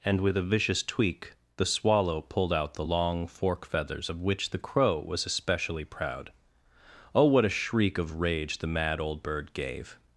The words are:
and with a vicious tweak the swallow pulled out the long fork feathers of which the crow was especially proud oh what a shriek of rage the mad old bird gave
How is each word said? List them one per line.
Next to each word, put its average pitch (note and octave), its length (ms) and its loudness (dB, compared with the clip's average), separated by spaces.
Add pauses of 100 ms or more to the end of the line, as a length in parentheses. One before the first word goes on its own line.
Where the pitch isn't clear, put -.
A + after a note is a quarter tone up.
and G2 180 2
with F#2+ 160 2
a G2 40 2
vicious F#2+ 420 0
tweak - 500 -2 (240)
the F#2+ 80 2
swallow F#2+ 560 2
pulled F#2 300 0
out D2+ 220 0
the - 120 -4
long E2+ 440 0
fork - 380 -2
feathers D#2 460 -4
of E2+ 120 -6
which G2 300 -2
the F2+ 60 -6
crow G#2 420 0
was E2 260 -6
especially E2+ 580 -4
proud C2 480 -8 (840)
oh C#3 100 8
what C3 200 6
a F#2+ 40 2
shriek - 480 0
of D#2+ 220 -4
rage E2 400 -2
the D#2+ 80 -4
mad D#2+ 320 -2
old D#2 240 -4
bird D2+ 300 -6
gave B1+ 440 -8 (180)